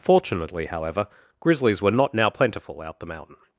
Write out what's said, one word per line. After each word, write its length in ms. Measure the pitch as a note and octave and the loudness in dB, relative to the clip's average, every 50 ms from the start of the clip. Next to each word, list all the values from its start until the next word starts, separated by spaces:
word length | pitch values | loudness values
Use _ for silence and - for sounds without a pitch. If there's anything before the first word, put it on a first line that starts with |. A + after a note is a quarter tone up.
Fortunately, 640 | - - F#3 F#3 F3+ - A2+ F2 D#2+ D#2 F#2 E2+ D#2+ | 4 4 4 4 4 0 -6 -6 -6 -6 -6 -8 -8
however, 420 | D#2 E2+ E2 D#2+ E2 D#2+ G2 G#2 _ _ _ _ _ _ _ | -6 -6 -6 -6 -4 -4 -4 -4 _ _ _ _ _ _ _
grizzlies 420 | - B2 B2 A#2 B2+ A2+ G#2 F2+ | 0 0 0 2 2 0 2 4
were 100 | G2 G2 | 2 2
not 220 | G#2+ B2+ C#3 - - | 4 4 0 2 2
now 160 | A2+ A2 | 0 0
plentiful 540 | G#2 - - C3+ A#2 - - _ - - D2+ | 0 2 2 0 0 0 -6 _ -12 -14 -12
out 180 | D#2 D#2+ D#2+ _ | -12 -14 -12 _
the 60 | - | -12
mountain. 300 | E2 D#2+ D#2 D2 E2 - _ _ _ _ | -12 -12 -12 -12 _ -20 _ _ _ _